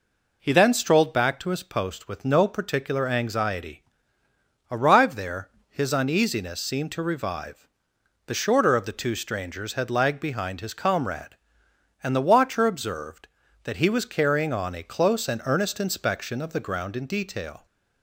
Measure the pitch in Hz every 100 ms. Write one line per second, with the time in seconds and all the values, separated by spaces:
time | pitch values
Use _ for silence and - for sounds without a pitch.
0 | _ _ _ _ - 147 220 240 - 156
1 | 151 123 123 135 180 185 - 117 95 -
2 | - 98 135 147 196 208 196 139 - 135
3 | 131 123 117 107 107 92 82 - _ _
4 | _ _ _ _ _ _ _ 120 139 208
5 | 262 120 92 90 98 _ _ - 139 139
6 | 131 170 220 110 90 87 - 131 160 170
7 | 165 156 104 82 76 - _ _ _ _
8 | _ _ - 120 - 254 208 120 104 -
9 | 123 107 - 104 90 92 107 - 120 120
10 | 135 147 156 117 92 92 113 - 190 185
11 | 113 80 - _ _ _ _ _ _ _
12 | 131 131 139 233 262 - 226 165 110 80
13 | 76 - - _ _ _ - - 175 233
14 | - - 147 147 156 113 92 87 - -
15 | 180 226 - 117 135 151 202 - 196 -
16 | 110 95 - 120 165 160 107 90 92 120
17 | 135 202 196 - 80 73 _ _ _ _